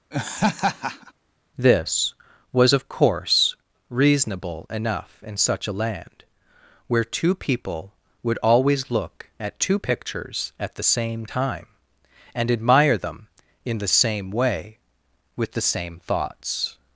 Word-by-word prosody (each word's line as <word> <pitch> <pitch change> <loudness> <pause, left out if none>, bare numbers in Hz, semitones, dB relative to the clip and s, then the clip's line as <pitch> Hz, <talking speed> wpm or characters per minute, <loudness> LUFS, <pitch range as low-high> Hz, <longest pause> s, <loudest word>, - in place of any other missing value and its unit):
This, - - +3 0.4
was, 125 +1 +6
of 135 -1 +1
course, - - +4 0.3
reasonable 110 - +1
enough 110 -1 -5
in 105 -2 -11
such 105 - +2
a - - -3
land, 110 -2 -6 0.6
where 115 -2 +2
two 165 +10 0
people 115 - -5 0.3
would 115 0 0
always 130 +3 +3
look 120 - -4
at 105 - -8
two 195 +1 +2
pictures 125 - -4
at - - -7
the - - -6
same 115 -1 +2
time 130 +4 -4 0.7
and 120 0 0
admire 125 +3 +5
them - - -10 0.3
in 115 -3 -3
the 105 -1 -5
same 105 -2 +4
way 110 -2 -2 0.6
with - - -3
the - - -3
same 85 0 -1
thoughts. 85 - -3
115 Hz, 120 wpm, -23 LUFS, 105-125 Hz, 0.7 s, was